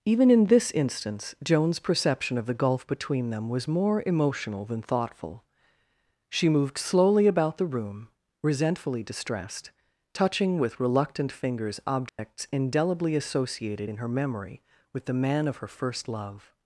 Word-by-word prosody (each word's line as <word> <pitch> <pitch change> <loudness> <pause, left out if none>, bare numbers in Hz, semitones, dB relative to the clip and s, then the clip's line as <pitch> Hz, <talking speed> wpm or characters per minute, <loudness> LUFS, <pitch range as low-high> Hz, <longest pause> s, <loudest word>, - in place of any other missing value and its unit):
Even 245 +4 +6
in 230 -3 +9
this 235 +2 +6
instance, 110 -8 -3
Joan's 165 0 +3
perception 145 -8 +1
of 115 - -7
the 125 - -2
gulf 130 0 0
between 130 -5 -3
them 110 0 -5
was 125 +3 -3
more 200 +7 +1
emotional 140 - -1
than 115 +1 -6
thoughtful... 120 +1 -5 0.9
She 170 - +3
moved 140 -3 +2
slowly 200 +3 +5
about 160 -5 +3
the 185 - 0
room, 115 - -7 0.3
resentfully 150 -4 -1
distressed, - - -7 0.4
touching 190 -2 +1
with 120 -4 -1
reluctant 135 +2 +1
fingers 120 -6 -5
objects 115 -5 -5
indelibly 155 +4 +1
associated 110 -7 -4
in 105 0 -9
her 120 0 -6
memory 120 -7 -4 0.3
with 130 - -7
the 130 - -4
man 140 +4 +1
of 140 - -4
her 110 - -10
first 125 +3 -6
love. 100 -3 -9
135 Hz, 150 wpm, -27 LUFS, 115-160 Hz, 0.9 s, in